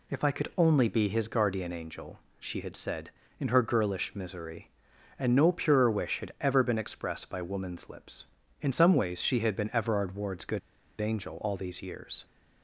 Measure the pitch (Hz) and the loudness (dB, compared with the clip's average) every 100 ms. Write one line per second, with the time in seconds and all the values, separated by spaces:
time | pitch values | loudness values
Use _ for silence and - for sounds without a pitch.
0 | _ 139 147 - 139 - 165 151 117 110 | _ -2 -2 0 -4 2 4 6 4 4
1 | 104 110 104 120 104 95 87 85 82 80 | 2 0 0 2 2 0 -4 -6 -8 -10
2 | 78 - _ _ - 101 90 - - 82 | -12 -14 _ _ -8 -6 -6 -6 -4 -6
3 | 80 _ _ _ 127 127 113 117 107 92 | -8 _ _ _ 2 2 4 2 2 -2
4 | - 104 90 87 82 82 - _ _ _ | -4 -6 -8 -8 -10 -10 -16 _ _ _
5 | - - 131 127 160 170 - 139 123 104 | -20 -2 2 6 4 2 2 4 4 2
6 | 87 - 98 - 143 131 123 113 107 - | -2 -4 -6 -2 2 2 2 0 -2 -6
7 | 92 85 - 92 90 98 92 85 - 85 | -4 -6 -6 -6 -4 -4 -4 -8 -10 -16
8 | - - - _ _ _ 143 - 175 160 | -10 -12 -12 _ _ _ -2 6 6 6
9 | 92 90 - 120 110 104 107 120 110 104 | 2 -2 0 2 2 0 0 0 2 0
10 | 95 95 101 92 - 107 _ _ _ - | 0 -4 -4 -6 -4 -6 _ _ _ -4
11 | 107 110 87 80 104 98 92 90 95 82 | -2 -2 -4 -4 -2 -2 -4 -6 -8 -10
12 | - - - _ _ _ | -10 -12 -12 _ _ _